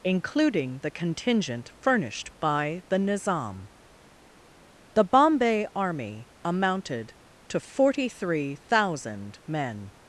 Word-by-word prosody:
Including 185 - +1
the 150 - -4
contingent 165 - -2
furnished 255 -6 0
by 150 +2 0
the 190 - +2
Nizam, 180 - -2 1.3
the 215 - +7
Bombay 240 - +5
army 125 - -4
amounted 175 - -1 0.4
to - - -1
forty 270 -1 +2
three 155 -10 -3
thousand 130 - -1
men. 120 -10 -5
170 Hz, 95 wpm, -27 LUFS, 130-210 Hz, 1.3 s, the